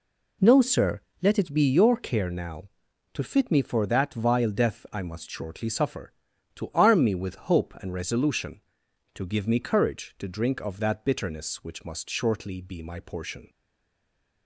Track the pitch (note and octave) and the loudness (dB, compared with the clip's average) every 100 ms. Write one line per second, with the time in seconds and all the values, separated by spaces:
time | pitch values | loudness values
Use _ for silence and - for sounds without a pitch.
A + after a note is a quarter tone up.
0 | _ _ _ _ G3 C4+ B3 - F#2+ F2+ | _ _ _ _ 6 8 6 2 2 -2
1 | _ _ F#3+ G#3 F3+ C#3+ C#3+ C3+ A3+ A#3 | _ _ 0 2 0 2 4 6 4 4
2 | - A#2 F2+ F2 F2 D#2 G2 _ _ _ | 0 -2 0 -4 -6 -10 -14 _ _ _
3 | _ - C3 C#4 - D3 B2 A#2 G2+ A#2+ | _ -8 -2 -2 2 0 2 -2 0 0
4 | C#3+ A#2+ A#2 B2 A#2 G2+ A#2 - - G#2 | 0 0 2 2 0 2 0 -2 -12 -8
5 | F2+ E2 - - D#2+ - - - D3 - | -6 -8 -12 -10 -10 -6 -6 -2 -4 -4
6 | - _ _ _ _ - G#2+ - G#3 G3+ | -14 _ _ _ _ -12 -4 4 6 6
7 | A#2 F2+ F#2 - - E3+ - - F#2+ F2+ | 4 2 -4 -6 0 2 2 -10 -6 -4
8 | F2+ A#2 D3 - D2 - _ _ _ _ | -2 0 0 -2 -8 -14 _ _ _ _
9 | _ - F#2 G#2 G2 A#2 - G#3+ A2+ - | _ -10 -4 -2 0 -2 2 2 2 -2
10 | - _ G2 G2 B2 C3 G#2 G2 G#2+ G#2 | -16 _ -8 -2 -2 -2 -6 -2 -2 -2
11 | - B2+ G2 D2+ - - E2 - E2+ D#2+ | -2 -2 -4 -6 -10 -10 -12 -12 -12 -12
12 | - - A#2 G#2+ G2+ F#2 F#2 E2+ D#2+ E2+ | -8 -4 -2 -2 -6 -10 -10 -10 -10 -12
13 | - E2+ D#2+ - - _ _ _ _ _ | -10 -10 -10 -14 -18 _ _ _ _ _
14 | _ _ _ _ | _ _ _ _